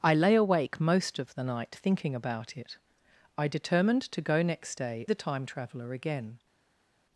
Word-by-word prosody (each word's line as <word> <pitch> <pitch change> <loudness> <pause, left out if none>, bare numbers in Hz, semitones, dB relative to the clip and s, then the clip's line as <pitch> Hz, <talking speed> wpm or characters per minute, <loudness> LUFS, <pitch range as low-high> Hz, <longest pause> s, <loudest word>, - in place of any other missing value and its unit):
I 160 -2 +7
lay 180 +7 +7
awake 185 - +4
most 170 0 +2
of 135 - -7
the 130 - -5
night 120 -2 -5
thinking 185 -8 0
about 115 -2 -6
it. - - -12 0.6
I 150 0 +1
determined 180 - +3
to 175 - -6
go 155 0 +3
next 170 -2 -3
day 115 -3 -6
the 215 - +1
Time 135 -4 -4
Traveller 125 0 -9
again. 125 -4 -6
150 Hz, 170 wpm, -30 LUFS, 125-175 Hz, 0.6 s, I